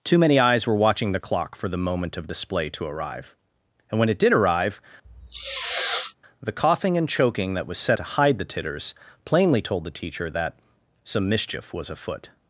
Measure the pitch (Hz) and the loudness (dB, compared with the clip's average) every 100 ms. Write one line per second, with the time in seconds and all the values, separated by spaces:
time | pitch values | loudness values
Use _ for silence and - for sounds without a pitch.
0 | - 175 165 139 123 120 117 104 107 107 | 4 4 6 6 6 4 2 4 4 4
1 | 107 92 - 92 78 - 101 90 90 90 | 0 -2 -2 -4 -4 -6 -4 -2 -2 -2
2 | 87 90 82 82 - 92 76 - 80 76 | -4 -6 -6 -6 -2 -2 -4 -6 -8 -6
3 | 76 60 - _ _ _ _ _ _ 113 | -8 -10 -14 _ _ _ _ _ _ 0
4 | 113 104 226 160 95 85 98 - - - | 2 4 4 4 4 2 -2 -6 -20 -20
5 | - - - - - - - 698 762 719 | -20 -20 -18 -14 -10 -8 -6 -4 -4 -4
6 | - _ - _ - - 151 170 196 175 | -8 _ -20 _ -8 0 2 2 2 0
7 | 160 - 127 117 92 92 71 87 - 110 | 0 2 2 0 -2 -4 -2 -2 0 0
8 | - - 143 110 87 - 76 73 - - | -2 2 2 2 -4 -6 -6 -6 -8 -10
9 | - - - 160 190 120 - 92 82 - | -20 -20 0 2 4 2 0 -4 -4 -10
10 | 85 - 85 82 82 _ _ _ _ _ | -10 -8 -6 -4 -6 _ _ _ _ _
11 | - 110 95 107 - - - 85 - 78 | -4 0 2 0 -2 -6 -8 -10 -8 -8
12 | - 78 - _ | -8 -10 -12 _